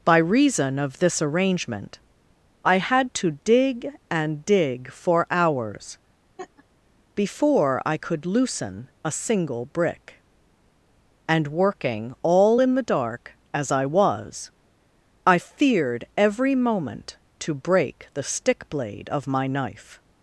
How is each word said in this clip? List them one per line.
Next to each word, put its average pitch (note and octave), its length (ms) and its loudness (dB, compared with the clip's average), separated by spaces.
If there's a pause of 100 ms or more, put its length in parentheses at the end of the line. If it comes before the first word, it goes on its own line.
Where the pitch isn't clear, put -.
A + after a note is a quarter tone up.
By E3 140 6
reason E3 600 2
of C#3+ 180 -6
this - 240 0
arrangement, D#3+ 760 -4 (640)
I F#3 140 4
had C4 360 0
to D#3 280 -4
dig B3 460 2 (200)
and D#3 340 -4
dig C3 460 0
for E3+ 400 0
hours, C#3+ 720 -2 (1160)
before G3 720 2
I D3+ 140 -2
could D#3+ 280 -6
loosen C#3+ 640 -4 (140)
a D#3 80 -2
single D#3 540 -2
brick; - 560 -6 (1040)
and D#3+ 200 0
working C#3 720 -2
all G3+ 400 4
in B3+ 160 2
the C4+ 80 0
dark B2+ 500 -4 (180)
as C#3+ 200 -4
I C3+ 160 2
was, C#3 640 0 (760)
I F3+ 140 6
feared D#3+ 680 0 (140)
every A3 360 2
moment G#3+ 640 -2 (220)
to D#3+ 160 -4
break E3 580 -2
the C#3 100 -6
stick - 460 -2
blade G#2+ 400 -8
of C#3+ 180 -4
my C3+ 180 -2
knife. C3+ 560 -8 (200)